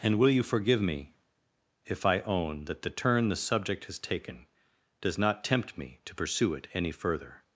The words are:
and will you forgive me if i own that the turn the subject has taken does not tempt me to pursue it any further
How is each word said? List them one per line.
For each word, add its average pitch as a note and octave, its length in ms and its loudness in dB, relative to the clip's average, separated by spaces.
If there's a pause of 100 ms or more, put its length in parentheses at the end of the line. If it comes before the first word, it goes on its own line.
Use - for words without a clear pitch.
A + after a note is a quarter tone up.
and G#2+ 140 4
will B2 120 8
you C3 140 4
forgive A2+ 380 2
me D2+ 320 -2 (720)
if - 200 -6
i F#2+ 160 4
own D#2+ 440 -2
that D#2 160 -6
the - 80 -6
turn A#2+ 400 2
the F#2 60 0
subject G2+ 500 -2
has - 140 -12
taken - 480 -8 (520)
does F2+ 180 -2
not G#2 260 0
tempt - 340 -2
me C2+ 280 -12
to - 100 -14
pursue E2+ 380 0
it C#2 200 -8
any F2 180 -2
further D#2 520 -6 (120)